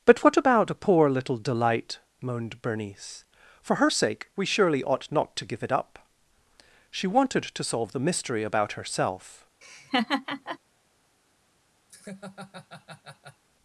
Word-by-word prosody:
"But 240 -1 +9
what 300 +2 +7
about 245 - +5
a 165 - -4
poor 160 -6 +5
little 130 0 -2
Delight?" 115 0 -1 0.2
moaned 120 -2 -7
Bernice. 110 -5 -8 0.4
"For - - 0
her 295 +3 +4
sake, 300 - 0
we 195 -1 -2
surely 165 -9 +3
ought 130 -2 -2
not - - -1
to - - -5
give - - -9
it - - -6
up! - - -2 0.9
She - - -3
wanted 265 +7 +2
to 155 - -7
solve 115 -5 -3
the 140 - -5
mystery 130 -7 -1
about 105 -1 -1
herself. 95 0 -5
135 Hz, 125 wpm, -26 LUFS, -, 0.9 s, But